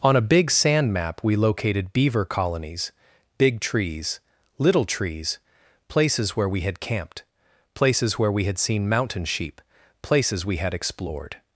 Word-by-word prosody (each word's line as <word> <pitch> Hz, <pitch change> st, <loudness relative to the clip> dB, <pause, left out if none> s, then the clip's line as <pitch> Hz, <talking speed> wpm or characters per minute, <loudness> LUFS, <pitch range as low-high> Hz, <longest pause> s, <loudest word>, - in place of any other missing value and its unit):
On 135 Hz, 0 st, +6 dB
a 130 Hz, -, +6 dB
big 165 Hz, +9 st, +5 dB
sand 150 Hz, -6 st, +5 dB
map 85 Hz, -2 st, -4 dB
we 110 Hz, -1 st, +2 dB
located 105 Hz, -3 st, 0 dB
beaver 125 Hz, -6 st, +2 dB
colonies, 85 Hz, -3 st, -4 dB, 0.5 s
big 135 Hz, -4 st, +4 dB
trees, 85 Hz, -10 st, -3 dB, 0.4 s
little 170 Hz, -1 st, +4 dB
trees, 80 Hz, -3 st, -3 dB, 0.5 s
places 130 Hz, -, +1 dB
where 105 Hz, -3 st, 0 dB
we 95 Hz, -1 st, -3 dB
had 100 Hz, +2 st, -4 dB
camped, 105 Hz, -9 st, -6 dB, 0.5 s
places 120 Hz, -5 st, +2 dB
where 110 Hz, -3 st, +2 dB
we 100 Hz, -1 st, -1 dB
had 100 Hz, -1 st, -3 dB
seen 105 Hz, 0 st, 0 dB
mountain 110 Hz, -6 st, -1 dB
sheep, -, -, -4 dB, 0.4 s
places 120 Hz, -, +1 dB
we 95 Hz, -2 st, -3 dB
had -, -, -3 dB
explored. -, -, -6 dB
105 Hz, 150 wpm, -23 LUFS, 95-125 Hz, 0.5 s, On